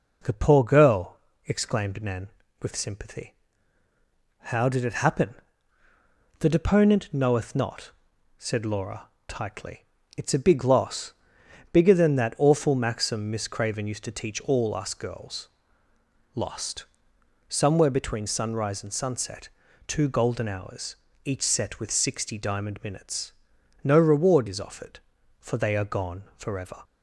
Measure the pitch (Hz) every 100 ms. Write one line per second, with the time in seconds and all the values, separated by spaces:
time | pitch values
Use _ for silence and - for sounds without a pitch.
0 | _ _ - - - 143 117 139 147 101
1 | 87 - _ _ - - - 113 101 98
2 | 107 92 98 _ _ _ 110 - - 101
3 | - - - _ _ _ _ _ _ _
4 | _ _ _ _ - 120 127 127 120 -
5 | 147 - 107 - _ _ _ _ _ _
6 | _ _ _ _ 156 160 - 202 208 202
7 | - 139 127 117 - 135 113 - - _
8 | _ _ _ _ - 123 110 104 95 104
9 | - _ - - 104 - 85 - _ _
10 | _ - - 139 185 143 127 131 101 -
11 | - _ _ _ _ - - 175 175 180
12 | 165 139 117 - 143 147 151 131 117 117
13 | - 110 104 110 - - 113 107 104 104
14 | - 101 113 104 - 131 113 95 95 -
15 | 101 - 127 - - _ _ _ _ _
16 | _ _ _ - 90 - - - - _
17 | _ _ _ _ _ - 143 165 151 131
18 | - 113 104 - 113 113 104 101 104 -
19 | 131 120 - - - _ _ _ - -
20 | 147 123 120 120 113 95 - - - -
21 | _ _ - 131 - - 101 - 107 -
22 | - - - 107 104 101 104 101 107 95
23 | - - - _ _ _ _ _ 135 151
24 | 160 147 185 160 110 95 - - - -
25 | _ _ _ _ - 123 110 104 104 104
26 | 90 90 - _ - 95 90 - - _